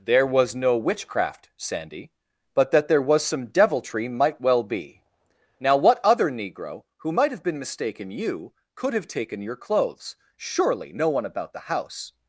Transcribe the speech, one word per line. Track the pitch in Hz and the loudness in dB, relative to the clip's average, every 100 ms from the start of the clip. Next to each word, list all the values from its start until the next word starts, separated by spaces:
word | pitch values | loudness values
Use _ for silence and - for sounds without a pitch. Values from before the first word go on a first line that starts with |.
"There | 101 123 | 4 4
was | 135 131 123 | 4 2 2
no | 123 127 120 | 2 2 2
witchcraft, | 127 208 - 110 82 - _ _ | 0 -4 -4 -2 -2 -4 _ _
Sandy, | - 90 80 78 85 _ _ _ _ | -8 -8 -8 -14 -16 _ _ _ _
but | - 131 | 0 4
that | 156 147 | 4 4
there | 151 | 2
was | 131 151 | 4 2
some | - 143 120 | 2 -6 -2
deviltry | 170 208 143 - 113 120 | 2 4 2 -4 -6 -4
might | 123 147 151 | 0 0 2
well | 127 123 | 2 2
be. | 104 107 71 _ _ _ _ _ _ _ | 0 -6 -6 _ _ _ _ _ _ _
Now, | 135 139 | 2 6
what | 180 247 | 6 6
other | 202 226 175 | 4 4 2
negro, | 120 98 85 78 90 _ _ | -2 -8 -8 -10 -12 _ _
who | 160 | -4
might | 175 294 | 0 0
have | 220 | -2
been | 180 151 | -6 -6
mistaken | 131 - 120 - 95 | -10 -6 -6 -6 -10
you, | 113 214 92 95 _ _ | -6 -6 -6 -12 _ _
could | - - | -8 -4
have | 220 - | -4 -4
taken | 139 113 104 | -6 -6 -6
your | 101 | -8
clothes? | 123 - 214 107 - - - _ | -10 -2 0 0 -4 -18 -20 _
Surely | _ - - 311 117 73 | _ -6 0 0 -2 -6
no | 95 160 | -2 0
one | 135 | 0
about | 101 98 82 | -4 -6 -8
the | - - | -12 -6
house?" | 160 - - - _ | -6 -6 -14 -16 _